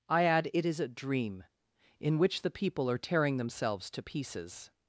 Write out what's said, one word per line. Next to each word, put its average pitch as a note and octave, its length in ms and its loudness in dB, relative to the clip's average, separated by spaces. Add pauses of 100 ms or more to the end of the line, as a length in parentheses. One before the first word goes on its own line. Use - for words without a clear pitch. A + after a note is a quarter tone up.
I E3 140 6
add, E3 280 4
it E3 140 2
is E3 140 0
a D3+ 80 0
dream, A#2+ 560 -2 (560)
in D3+ 180 2
which F#3 240 2
the F3+ 80 -2
people D#3 400 -2
are B2 80 2
tearing D3 400 2
themselves A#2 540 -4
to - 100 -8
pieces. - 720 -10 (180)